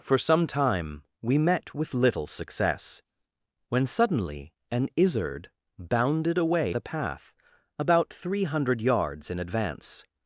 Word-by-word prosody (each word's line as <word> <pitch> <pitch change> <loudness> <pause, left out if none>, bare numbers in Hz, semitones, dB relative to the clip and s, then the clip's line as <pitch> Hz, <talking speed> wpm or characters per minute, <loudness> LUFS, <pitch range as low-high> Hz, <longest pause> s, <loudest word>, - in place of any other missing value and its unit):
For 135 - +3
some 160 +4 +4
time 90 - -1 0.2
we 125 +5 +2
met 170 +3 +1
with 155 0 -4
little 125 -10 +2
success, - - -1 0.7
when 125 +2 +2
suddenly 100 - +1 0.2
an 125 +3 0
izzard 185 0 +1 0.3
bounded 150 - +1
away 165 -1 +1
the 120 - -2
path, - - -6 0.4
about 170 +2 +3
three 195 +2 -3
hundred 140 -7 0
yards 80 - 0
in 90 - -5
advance. 90 -2 -2
130 Hz, 130 wpm, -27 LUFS, 105-160 Hz, 0.7 s, some